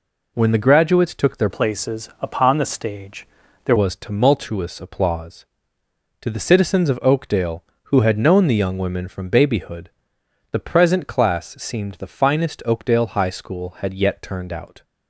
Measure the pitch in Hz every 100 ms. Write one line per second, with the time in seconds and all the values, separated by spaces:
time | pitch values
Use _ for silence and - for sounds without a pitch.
0 | _ _ _ - 113 110 113 147 160 180
1 | 175 - 135 - 104 - 113 101 - 110
2 | - _ 113 - 131 151 131 - 110 101
3 | 98 - - _ _ _ - 117 98 -
4 | - 104 127 143 - 104 87 - 123 -
5 | 92 82 82 - _ _ _ _ _ _
6 | _ _ 117 107 - 180 185 185 160 123
7 | 131 135 - 98 87 82 _ _ _ 135
8 | 110 104 131 196 175 110 95 95 92 90
9 | 90 - 92 120 143 107 - 85 90 _
10 | _ _ _ _ _ - - 165 175 180
11 | 143 - 110 85 - - - 117 101 95
12 | 92 _ 135 151 165 - 117 113 - 117
13 | 113 104 92 - - 90 90 - 98 95
14 | 98 - - 92 90 85 85 - _ _